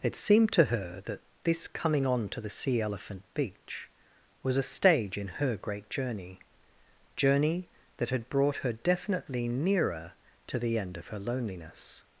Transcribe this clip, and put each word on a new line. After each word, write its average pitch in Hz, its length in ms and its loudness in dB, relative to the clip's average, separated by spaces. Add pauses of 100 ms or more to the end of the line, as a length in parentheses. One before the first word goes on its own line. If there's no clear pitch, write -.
It - 140 0
seemed 220 380 6
to 160 120 8
her 98 400 -4
that 104 160 -6 (220)
this 165 240 0
coming 147 400 0
on 123 220 0
to - 120 -6
the 104 80 -6
sea 120 320 0
elephant 101 420 -6 (120)
beach - 560 -6 (500)
was 131 160 0
a 135 60 2
stage 131 520 4
in 101 240 -6
her 131 160 0
great 101 360 -8
journey 101 480 -4 (760)
journey 151 540 2 (280)
that 123 120 -2
had 123 180 -2
brought 139 300 2
her 120 160 -2
definitely 156 760 -2
nearer 120 680 0 (340)
to - 100 -4
the 113 220 0
end 92 180 -6
of 85 120 -12
her 107 100 -6
loneliness. 101 840 -6 (160)